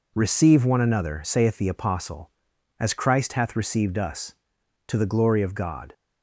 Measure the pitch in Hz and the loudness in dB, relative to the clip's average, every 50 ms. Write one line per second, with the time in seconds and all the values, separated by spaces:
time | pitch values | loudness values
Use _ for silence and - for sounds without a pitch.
0 | _ _ _ 107 110 - - - 160 160 156 143 123 127 127 123 120 117 113 104 | _ _ _ 0 0 0 2 4 6 8 8 6 6 2 2 2 2 2 0 0
1 | 85 78 76 78 78 - - 123 117 113 - - 101 95 90 - - 107 92 87 | -2 -4 -6 -6 -6 -4 0 2 2 2 2 0 -2 -2 -2 -2 -2 -4 -4 -4
2 | - - 80 76 78 _ _ _ _ _ _ _ _ _ _ _ - 107 - - | -6 -10 -12 -12 -14 _ _ _ _ _ _ _ _ _ _ _ -4 -4 -4 -2
3 | - 135 127 139 131 - - 131 120 - - 113 104 - - 113 107 98 90 104 | 0 0 0 0 0 -4 -4 -4 -4 -2 -4 -6 -6 -2 -2 0 0 0 -2 -4
4 | 98 80 73 - - - _ _ _ _ _ _ _ _ _ _ _ - - 107 | -6 -6 -8 -10 -14 -14 _ _ _ _ _ _ _ _ _ _ _ -6 -2 -2
5 | 110 98 104 113 113 113 113 107 101 90 95 - 95 85 78 64 64 69 - _ | -2 0 0 2 2 2 2 2 0 -2 -4 -6 -6 -6 -6 -10 -12 -14 -20 _
6 | _ _ _ _ | _ _ _ _